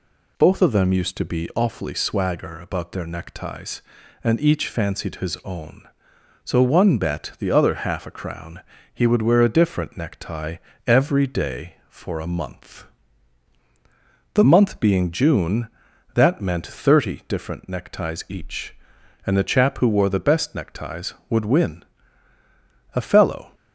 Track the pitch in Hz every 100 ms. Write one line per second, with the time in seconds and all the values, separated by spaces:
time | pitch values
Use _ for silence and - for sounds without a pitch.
0 | _ _ _ _ 165 190 170 107 92 92
1 | 87 - 90 82 82 - 120 - 76 -
2 | - 98 92 87 87 82 85 92 85 95
3 | 82 85 - - 87 82 90 - _ -
4 | - _ 117 113 147 147 - - 101 98
5 | 95 - 90 - - 90 80 - - _
6 | _ _ _ _ - 123 123 160 208 120
7 | 82 73 - - 92 123 135 78 95 80
8 | - - 85 82 82 87 _ - _ -
9 | 117 117 110 120 120 151 170 - 82 -
10 | 82 - - 80 78 82 _ _ - 123
11 | 143 139 139 104 73 64 85 _ _ -
12 | - 82 82 85 67 60 - - - _
13 | _ _ _ _ _ _ _ _ _ _
14 | _ _ _ - 139 170 202 - 107 95
15 | 90 85 143 127 85 113 113 _ _ _
16 | _ - 151 180 95 87 - - - 151
17 | 101 73 _ 98 - 78 - 90 - -
18 | 82 80 - 98 - - - - _ _
19 | _ _ - 98 95 131 135 - 120 104
20 | 98 95 139 156 - 90 76 - 73 82
21 | 90 - _ 113 104 143 113 82 _ _
22 | _ _ _ _ _ _ _ _ _ 127
23 | - 208 170 - - _ _